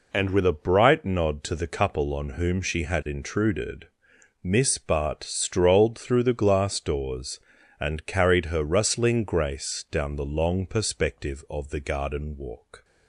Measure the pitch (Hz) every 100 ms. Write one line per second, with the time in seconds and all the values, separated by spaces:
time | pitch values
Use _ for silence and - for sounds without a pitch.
0 | _ 101 95 98 90 78 - 92 123 156
1 | 98 92 80 76 - 82 87 - 101 -
2 | 71 69 73 78 87 92 92 85 78 87
3 | 76 73 - 104 110 87 62 - - _
4 | _ _ _ _ 90 104 135 - - 80
5 | 76 64 - - - 95 90 95 113 113
6 | - 123 120 120 101 95 101 - - 71
7 | 65 64 65 - _ _ _ _ 73 78
8 | - 95 90 90 80 82 76 90 107 -
9 | 120 117 101 87 73 69 - - - 82
10 | 73 73 71 76 82 92 92 110 - -
11 | 76 - 73 69 - 73 71 78 71 71
12 | 71 73 76 71 65 58 _ - _ _